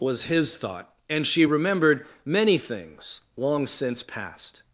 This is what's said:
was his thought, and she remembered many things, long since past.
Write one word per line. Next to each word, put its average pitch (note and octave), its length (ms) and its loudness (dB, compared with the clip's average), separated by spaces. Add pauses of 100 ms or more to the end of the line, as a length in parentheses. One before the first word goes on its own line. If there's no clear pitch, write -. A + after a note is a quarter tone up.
was B2+ 220 -2
his D#3+ 340 0
thought, F2+ 320 -10 (200)
and D3+ 160 -2
she E3 200 6
remembered D#3 640 2 (200)
many G3 320 4
things, - 640 -8 (140)
long C#3 320 -2
since B2 340 0
past. - 640 -12 (100)